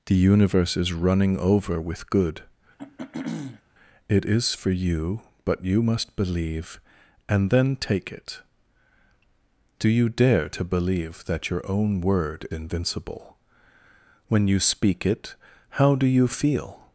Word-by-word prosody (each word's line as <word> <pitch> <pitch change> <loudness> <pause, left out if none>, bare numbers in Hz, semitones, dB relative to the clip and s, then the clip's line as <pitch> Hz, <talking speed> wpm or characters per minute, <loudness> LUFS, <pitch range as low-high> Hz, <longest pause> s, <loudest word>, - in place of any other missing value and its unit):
The 100 - +3
universe 95 -2 +4
is 90 0 0
running 95 +3 +2
over 95 -2 +1
with 80 0 -9
good, 90 -6 0 1.7
it 100 -2 +3
is 115 +3 +2
for 95 - -3
you, 90 +2 -2 0.2
but - - -2
you 95 +5 +2
must 115 0 -1
believe 85 -4 -4 0.5
and 100 -1 +1
then 130 +2 +3
take 100 -7 -3
it. - - -12 1.4
Do 110 - +1
you 115 +1 +3
dare 115 - +3
to 95 - -5
believe 90 -1 -3
that 80 -3 -4
your 90 -1 -5
own 100 -1 0
word 85 -5 -1
invincible? 80 +2 -7 0.9
When 105 -2 +3
you 95 -1 +3
speak 95 0 +2
it - - -2 0.4
how 140 0 +4
do 135 0 +1
you 130 -1 +4
feel? 140 +2 -2
95 Hz, 130 wpm, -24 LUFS, 90-110 Hz, 1.7 s, universe